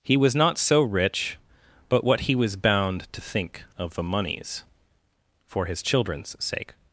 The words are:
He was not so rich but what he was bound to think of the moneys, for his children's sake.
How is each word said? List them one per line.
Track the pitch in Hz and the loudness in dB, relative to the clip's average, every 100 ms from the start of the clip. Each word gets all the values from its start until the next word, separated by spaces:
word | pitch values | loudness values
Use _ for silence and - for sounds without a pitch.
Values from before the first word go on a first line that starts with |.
He | - 135 | 4 4
was | 135 | 4
not | 135 165 - | 4 2 2
so | - 151 | 2 4
rich | 131 98 95 - - - _ _ _ _ _ | 4 2 0 0 -8 -10 _ _ _ _ _
but | 123 | 2
what | 117 117 | 4 2
he | - | 2
was | 127 113 | 0 0
bound | 95 107 101 98 92 - | 2 2 4 2 -4 -8
to | - | -16
think | - 110 85 - - - | -6 -6 -6 -12 -18 -8
of | 87 | -8
the | - | -4
moneys, | 87 98 92 - - - - _ _ _ _ _ _ _ _ | -2 -2 -4 -8 -12 -14 -16 _ _ _ _ _ _ _ _
for | 101 | -6
his | 90 85 | -4 -6
children's | - 135 95 78 - - | 0 0 0 -6 -10 -10
sake. | - - - - _ | -8 -8 -10 -20 _